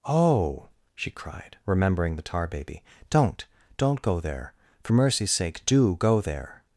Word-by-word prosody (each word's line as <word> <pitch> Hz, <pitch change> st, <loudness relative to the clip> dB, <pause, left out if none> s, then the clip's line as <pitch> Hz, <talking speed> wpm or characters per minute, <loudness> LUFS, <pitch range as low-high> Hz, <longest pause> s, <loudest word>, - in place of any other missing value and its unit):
"Oh!" 140 Hz, -, +2 dB, 0.3 s
she -, -, -6 dB
cried, -, -, -15 dB
remembering 95 Hz, -4 st, +1 dB
the 80 Hz, -, -9 dB
tar 85 Hz, +1 st, -4 dB
baby. 75 Hz, -3 st, -11 dB, 0.3 s
"Don't! -, -, +2 dB, 0.3 s
Don't 135 Hz, 0 st, +1 dB
go 90 Hz, -, -1 dB
there! 70 Hz, -5 st, -8 dB, 0.3 s
For 115 Hz, -, -1 dB
mercy's 120 Hz, -4 st, +3 dB
sake, 85 Hz, -4 st, -1 dB
do 130 Hz, -9 st, +4 dB
go 110 Hz, +3 st, +3 dB
there!" 75 Hz, -6 st, -9 dB
95 Hz, 150 wpm, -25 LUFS, 80-125 Hz, 0.3 s, do